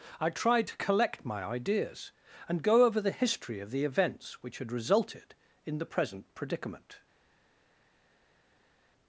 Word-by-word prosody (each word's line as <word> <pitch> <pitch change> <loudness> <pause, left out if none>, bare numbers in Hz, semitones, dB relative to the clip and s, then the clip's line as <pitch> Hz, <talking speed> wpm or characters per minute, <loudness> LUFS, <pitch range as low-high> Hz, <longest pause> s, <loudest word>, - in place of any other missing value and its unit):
I 160 +1 +1
tried 230 +5 +3
to - - -9
collect 200 +4 +1
my 105 -2 -5
ideas 125 - -3 0.4
and 170 -2 -1
go 230 +6 +8
over 220 -3 +4
the 200 -2 -1
history 230 - 0
of 100 +3 -10
the 135 +2 0
events 150 +2 -1
which 125 - -9
had 125 -4 -7
resulted 125 - 0 0.3
in 150 -1 -4
the 165 - -4
present 110 - -4
predicament. - - -7
165 Hz, 140 wpm, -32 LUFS, -, 0.4 s, go